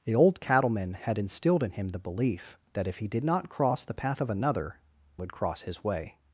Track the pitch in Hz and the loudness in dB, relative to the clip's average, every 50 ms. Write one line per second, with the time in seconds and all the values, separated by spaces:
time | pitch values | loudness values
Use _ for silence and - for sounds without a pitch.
0 | _ 113 110 120 160 190 180 - - - 131 131 135 120 113 104 95 90 92 - | _ 0 6 6 6 6 6 2 0 4 4 4 6 4 0 0 -2 -4 -6 -4
1 | - 117 110 107 101 98 - - - 165 180 170 131 98 - - 98 92 90 90 | -4 -2 -2 0 0 -2 -2 2 4 4 4 4 2 0 -2 -4 -4 -4 -6 -6
2 | - 90 87 101 127 127 92 85 - - - _ _ _ _ 101 95 92 90 - | -8 -6 -2 0 0 0 0 -2 -8 -18 -20 _ _ _ _ -4 -2 -2 -4 -4
3 | 110 98 - 117 135 160 170 185 - - - - 143 127 127 - - - - - | -6 -4 -2 -2 0 0 0 0 -2 -6 -2 2 2 2 2 0 -4 -8 -6 -4
4 | - 135 139 - 147 113 104 95 120 147 127 95 76 73 - _ _ _ _ _ | -2 -4 -2 -2 -2 -2 0 0 0 0 0 0 -2 -4 -8 _ _ _ _ _
5 | _ _ _ - 92 87 - - 104 85 80 - - 92 87 - - 107 98 82 | _ _ _ -12 -12 -10 -4 -2 -2 -2 -2 -4 -8 -10 -10 -4 -4 -2 -2 -2
6 | 80 98 _ _ _ _ | -6 -8 _ _ _ _